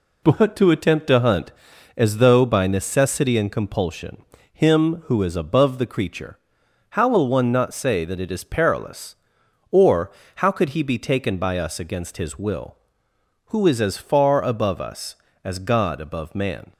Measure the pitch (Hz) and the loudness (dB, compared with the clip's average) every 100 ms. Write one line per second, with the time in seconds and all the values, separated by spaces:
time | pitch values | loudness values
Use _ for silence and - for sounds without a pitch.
0 | _ _ 170 - 214 - 190 156 - 156 | _ _ 0 4 2 4 4 4 2 0
1 | 156 127 123 90 - _ _ - _ - | 2 2 4 0 -4 _ _ -20 _ -2
2 | 113 107 127 123 127 107 95 98 - 139 | -2 4 6 6 4 2 2 -2 -2 0
3 | 135 - 135 117 101 117 101 - 87 - | 0 0 -2 0 -2 -4 -6 -4 -4 -6
4 | - - _ _ _ _ 156 156 160 165 | -14 -16 _ _ _ _ 2 4 2 -2
5 | - 117 90 87 80 127 139 127 123 - | -2 0 0 -4 0 2 2 0 -6 -4
6 | 90 - - - _ _ _ _ _ - | -6 -8 -16 -18 _ _ _ _ _ -2
7 | 247 220 131 131 123 127 123 - 135 98 | 2 2 2 2 2 0 -2 -4 -2 -2
8 | 82 92 90 90 - - 160 71 50 - | -4 -6 -6 -8 -6 -2 0 -2 -8 -16
9 | - _ _ _ _ _ _ 185 185 90 | -20 _ _ _ _ _ _ 4 6 4
10 | 87 - - - 190 190 165 156 139 117 | -2 -10 -20 -4 -4 0 -2 -2 -4 -4
11 | - 131 123 92 92 90 80 - 82 92 | -2 -2 -2 -2 -2 -2 -4 -8 -8 -8
12 | 85 - 80 71 104 82 - _ _ _ | -8 -8 -10 -6 -6 -6 -10 _ _ _
13 | _ _ _ _ _ 220 190 117 104 - | _ _ _ _ _ 2 2 4 0 -2
14 | - 147 139 143 98 110 107 90 58 - | 0 2 4 2 0 -2 -2 -2 -8 -12
15 | - - _ _ 95 92 95 117 95 69 | -16 -18 _ _ -10 -8 -2 0 -2 -4
16 | 78 82 78 98 98 62 50 | -10 -10 -8 -6 -6 -6 -12